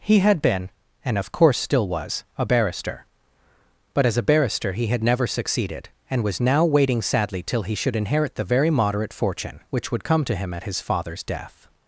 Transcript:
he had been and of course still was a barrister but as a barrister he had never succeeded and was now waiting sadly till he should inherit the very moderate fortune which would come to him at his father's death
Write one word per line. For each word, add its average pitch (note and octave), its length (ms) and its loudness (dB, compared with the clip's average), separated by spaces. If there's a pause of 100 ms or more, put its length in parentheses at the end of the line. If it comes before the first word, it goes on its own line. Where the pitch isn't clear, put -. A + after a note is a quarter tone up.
he G#3+ 160 4
had F#3 220 4
been F#2+ 300 0 (340)
and A#2 120 0
of G2 140 -4
course D3+ 260 4
still A2+ 300 0
was E2+ 360 -6 (140)
a B2+ 80 -2
barrister A2 600 -2 (880)
but C3 120 2
as A2+ 120 2
a A#2 40 2
barrister B2 500 2
he G#2+ 160 -2
had A2+ 160 0
never A#2+ 240 2
succeeded - 640 -4 (200)
and B2+ 140 0
was G#2 180 -2
now C3+ 240 4
waiting C3+ 380 2
sadly G2+ 400 -2
till A2+ 200 -2
he G2+ 120 -4
should A2 220 -2
inherit C3+ 400 0
the G#2 80 -4
very C3 260 2
moderate G#2 420 0
fortune - 480 -4 (100)
which - 200 -4
would A#2 140 -4
come D#3+ 200 2
to G#2 120 -2
him F2+ 180 -4
at F2 80 -8
his - 180 -6
father's E2+ 420 -4
death - 460 -10 (180)